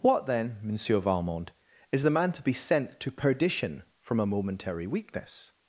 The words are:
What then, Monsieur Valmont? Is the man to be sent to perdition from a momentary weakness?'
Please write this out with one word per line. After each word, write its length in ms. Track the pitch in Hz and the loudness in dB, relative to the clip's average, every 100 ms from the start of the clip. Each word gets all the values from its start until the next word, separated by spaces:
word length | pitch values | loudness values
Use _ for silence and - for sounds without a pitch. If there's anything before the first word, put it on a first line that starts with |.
What 240 | 254 262 | 4 2
then, 320 | - 120 117 107 | 0 -2 -2 -6
Monsieur 360 | 107 107 - 107 | -4 -2 2 2
Valmont? 520 | 95 92 87 82 85 _ _ _ _ | 4 2 0 -4 -8 _ _ _ _
Is 140 | 135 | 2
the 60 | 151 | 2
man 220 | 156 180 | 2 0
to 100 | 170 | 0
be 120 | - | 0
sent 460 | - - 156 127 - | 0 2 2 0 -6
to 120 | 135 | -8
perdition 720 | - 143 131 175 - 92 71 - _ | 0 0 2 0 0 -4 -8 -16 _
from 180 | - 113 | -2 0
a 80 | 101 | 2
momentary 600 | 101 98 95 95 85 90 | 0 -2 -4 -4 -4 -4
weakness?' 680 | 180 214 - - - - _ | -4 -6 -10 -8 -10 -12 _